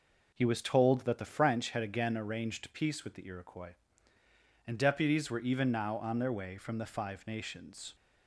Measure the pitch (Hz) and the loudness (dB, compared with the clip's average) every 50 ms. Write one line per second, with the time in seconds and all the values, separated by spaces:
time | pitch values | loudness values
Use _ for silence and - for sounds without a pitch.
0 | _ _ _ _ _ _ _ - 127 117 117 - - - - 135 127 127 135 127 | _ _ _ _ _ _ _ 2 4 4 4 2 0 4 6 6 8 8 6 4
1 | - 120 117 - 107 - - - 151 147 120 120 123 - - 120 113 107 101 120 | 2 -2 -2 -2 -6 -8 2 4 4 4 4 2 -2 -2 -4 -4 -4 -2 -2 0
2 | 117 117 113 113 107 104 110 113 117 113 104 - - - _ - 156 156 147 - | 0 0 0 -2 -2 -4 -4 -2 -4 -4 -6 -8 -12 -14 _ -2 -2 -2 -2 -4
3 | - 101 - - 87 95 92 90 90 - - 90 90 87 87 _ _ _ _ _ | -10 -12 -12 -12 -12 -12 -12 -12 -12 -14 -14 -14 -14 -14 -14 _ _ _ _ _
4 | _ _ _ _ _ _ _ _ _ _ _ _ _ - 120 104 135 139 139 - | _ _ _ _ _ _ _ _ _ _ _ _ _ -8 -2 4 4 4 4 4
5 | 160 147 151 156 147 - 117 117 117 123 131 131 135 127 117 113 104 104 110 110 | 2 2 2 2 0 -2 -4 -2 0 0 2 4 4 2 2 2 0 -2 -2 -2
6 | - 113 113 120 123 131 120 101 95 92 92 98 - - 113 110 113 - - 117 | -2 -2 0 0 0 0 -2 -2 -4 -6 -10 -10 -8 -6 -6 -6 -6 -6 -4 -4
7 | 104 98 98 92 - 110 110 110 110 - - 90 90 82 98 - - - - _ | -4 -4 -6 -8 -8 -8 -8 -8 -8 -8 -12 -12 -14 -16 -16 -14 -14 -14 -16 _
8 | _ _ _ _ _ | _ _ _ _ _